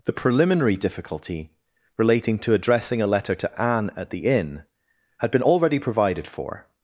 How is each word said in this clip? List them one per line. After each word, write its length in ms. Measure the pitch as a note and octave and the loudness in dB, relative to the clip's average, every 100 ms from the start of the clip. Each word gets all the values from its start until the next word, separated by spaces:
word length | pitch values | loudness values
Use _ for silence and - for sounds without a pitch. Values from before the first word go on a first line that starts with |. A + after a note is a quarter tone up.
The 80 | - | -4
preliminary 640 | - B2+ B2 F3 F3+ B2+ F#2+ | 0 0 2 2 2 2 0
difficulty, 720 | G2 - - D#2+ - E2+ D#2 _ _ _ _ | -2 -4 -10 -10 -8 -10 -10 _ _ _ _
relating 440 | - A2+ A#2 A#2 A2 | 0 2 2 0 -2
to 160 | - | 2
addressing 460 | G#2 G#2 A#2+ - A#2+ | 2 4 2 2 0
a 60 | G#2 | 0
letter 280 | G2+ - | 0 -2
to 260 | F#2 G2+ - | -4 -4 -2
Anne 300 | A#2+ A#2 G#2 | 0 0 -2
at 140 | - F2+ | -8 -8
the 160 | F2+ | -4
inn, 380 | F#2 B2+ D#2 D2 - _ _ _ _ _ | 0 0 -2 -10 -16 _ _ _ _ _
had 100 | A#2 | 0
been 140 | B2+ | 2
already 360 | B2+ F3 E3 C#3+ | 4 4 2 0
provided 480 | C3 A2 G2+ E2+ - | 0 2 2 0 -6
for. 440 | - C#2 - _ _ | -10 -10 -10 _ _